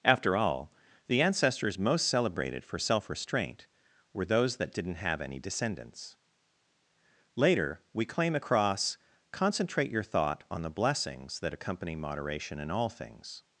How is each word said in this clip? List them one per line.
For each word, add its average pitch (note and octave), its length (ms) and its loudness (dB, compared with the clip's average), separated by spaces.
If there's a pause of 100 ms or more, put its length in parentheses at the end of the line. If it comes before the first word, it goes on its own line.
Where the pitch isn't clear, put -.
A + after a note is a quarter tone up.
After A#2 320 4
all, D2 360 0 (360)
the B2+ 140 4
ancestors C#3 560 2
most A#2+ 300 2
celebrated D#2+ 560 0
for - 160 -8
self A2 300 0
restraint - 580 -4 (460)
were F#2+ 120 -2
those A#2 320 2
that - 160 -2
didn't F2+ 220 -4
have E2 260 -2
any C2+ 180 -6
descendants. E2 800 -8 (1160)
Later A#2+ 460 4 (120)
we A2+ 120 2
claim E3 300 0
across G#2 640 2 (340)
"Concentrate F#3 600 0
your A2 120 0
thought D2+ 460 0
on E2+ 120 -4
the E2 80 -4
blessings D#2+ 720 -2
that E2 140 -2
accompany F2 420 -6
moderation D2 640 -6
in D2+ 120 -6
all A2+ 180 -2
things." - 540 -14 (160)